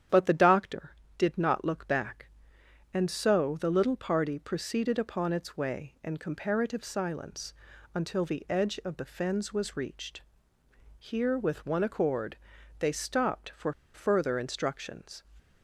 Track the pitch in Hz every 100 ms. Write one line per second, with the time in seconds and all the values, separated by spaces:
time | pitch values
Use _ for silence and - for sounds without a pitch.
0 | _ 185 185 165 180 190 - - - -
1 | - - 170 - 165 - 160 160 - 139
2 | 113 - - - - - - - _ 190
3 | 185 - 220 202 143 156 170 180 214 262
4 | - 165 151 147 - 170 - 226 226 240
5 | 220 - 175 170 - - 135 127 147 _
6 | 160 156 170 156 202 214 233 233 - 202
7 | 185 151 - - - - - - - 175
8 | 165 196 170 143 - 180 202 - 185 156
9 | 135 - 180 202 202 208 202 - 131 -
10 | - - - _ _ _ _ _ - -
11 | - 226 247 262 196 151 - 165 214 -
12 | 160 127 107 - - - - - 151 151
13 | - 254 240 - - - 160 147 _ -
14 | - 202 143 123 127 - 143 - - -
15 | - - _ - _ _